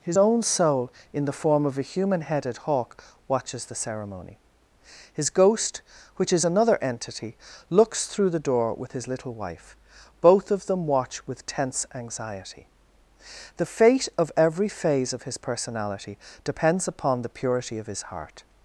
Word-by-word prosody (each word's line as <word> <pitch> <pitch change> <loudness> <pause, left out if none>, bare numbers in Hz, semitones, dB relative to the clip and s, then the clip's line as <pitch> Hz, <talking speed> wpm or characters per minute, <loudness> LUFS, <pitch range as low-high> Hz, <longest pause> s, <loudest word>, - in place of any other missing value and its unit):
His 175 +2 +1
own 220 +4 +5
soul, 145 - +2 0.2
in 145 -1 -3
the 140 - -2
form 150 -1 +2
of 140 -1 -2
a 135 - -5
human 190 -1 0
headed 140 -6 -3
hawk, 135 -6 -3 0.2
watches - - -3
the - - -14
ceremony. 105 -6 -8 0.7
His 150 -1 0
ghost, 200 +3 +4 0.4
which 185 -2 0
is 175 -1 +4
another 210 +6 +4
entity, 120 -3 -6 0.3
looks 220 +6 +4
through 200 -3 +1
the 170 -2 -2
door 120 -6 0
with 130 0 -11
his 125 -3 -8
little 130 0 -7
wife. 95 -7 -12 0.4
Both 190 +3 +7
of 200 -1 0
them 185 -3 -1
watch 135 -5 -1
with 130 -2 -11
tense 135 -3 -2
anxiety. 110 -5 -10 0.9
The 175 - -1
fate 235 - +5
of 170 -3 +1
every 165 +6 +3
phase 145 -11 0
of 125 - -9
his 130 - -7
personality 105 -4 -6 0.3
depends 160 +5 +1
upon 140 -8 -1
the 120 - -7
purity 125 -3 -3
of 110 0 -10
his 100 -2 -6
heart. - - -13
140 Hz, 160 wpm, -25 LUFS, 120-180 Hz, 0.9 s, Both